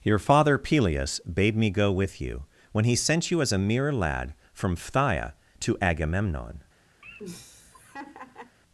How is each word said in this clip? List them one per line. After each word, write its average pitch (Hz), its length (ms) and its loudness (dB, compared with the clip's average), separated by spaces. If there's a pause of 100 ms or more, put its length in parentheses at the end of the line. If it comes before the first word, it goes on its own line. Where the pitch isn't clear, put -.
Your 107 160 2
father 147 380 4
Peleus 82 600 0 (120)
bade 98 240 2
me 110 140 2
go 101 220 2
with 95 280 -2
you 62 240 -8 (280)
when 107 140 2
he 120 100 2
sent 156 340 0
you 175 120 0
as 135 100 0
a 98 80 2
mere 123 340 0
lad 71 400 -2 (200)
from 92 220 -2
Phthia 98 580 -2 (260)
to - 200 -2
Agamemnon. 80 840 -2 (2000)